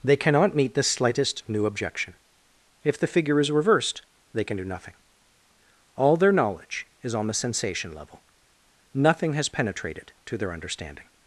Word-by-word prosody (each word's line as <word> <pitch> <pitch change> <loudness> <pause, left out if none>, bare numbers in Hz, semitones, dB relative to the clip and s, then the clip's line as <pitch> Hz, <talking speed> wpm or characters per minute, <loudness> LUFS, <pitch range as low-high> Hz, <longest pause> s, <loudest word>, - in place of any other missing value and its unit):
They 140 +2 +5
cannot 155 +6 +4
meet 135 -6 +1
the 140 - +2
slightest 125 0 +1
new 105 -1 -1
objection; 105 0 -4 0.7
if - - 0
the - - +1
figure 150 -4 +2
is 145 0 +3
reversed 150 0 +3 0.3
they 110 -2 -2
can 105 -1 -5
do 95 - -7
nothing. 95 -1 -11 1.0
All 140 +5 +5
their 195 +3 +6
knowledge 105 - -1 0.2
is 120 -2 -5
on 105 -1 -2
the 110 - -3
sensation 120 -4 -2
level, - - -18 0.7
nothing 160 +2 +3
has 150 -2 0
penetrated 145 - -5
to - - -6
their - - -5
understanding. - - -10
135 Hz, 160 wpm, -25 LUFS, 110-150 Hz, 1.0 s, their